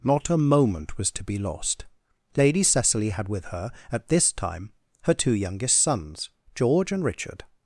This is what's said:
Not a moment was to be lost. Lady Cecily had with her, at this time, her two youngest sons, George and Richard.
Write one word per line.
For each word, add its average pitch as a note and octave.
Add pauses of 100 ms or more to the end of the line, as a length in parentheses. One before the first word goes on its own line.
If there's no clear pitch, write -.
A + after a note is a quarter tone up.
Not C#3
a E3+
moment C#3
was -
to -
be G2+
lost. - (500)
Lady D3
Cecily A2
had G2+
with G2
her, F#2 (200)
at A#2
this E3
time, F2+ (320)
her E3
two C3+
youngest G2
sons, D#2+ (260)
George D3
and F#3+
Richard. - (220)